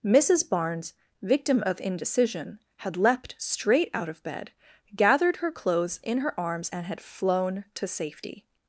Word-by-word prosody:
Missus 290 - +6
Barnes, 165 - -3 0.3
victim 265 +3 +2
of 185 -2 -1
indecision, 215 +4 -1 0.2
had 190 -4 -7
leapt 245 +6 +2
straight 345 - +2
out - - -3
of - - -12
bed, - - -8 0.5
gathered 275 - +5
her 340 -1 -2
clothes 175 - -1
in 235 +3 -1
her 295 -7 -3
arms 170 -1 -3
and 175 -1 -7
had 200 - -7
flown 185 +1 -1
to 195 - -4
safety. 160 -5 -8
195 Hz, 150 wpm, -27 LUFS, 180-255 Hz, 0.5 s, Missus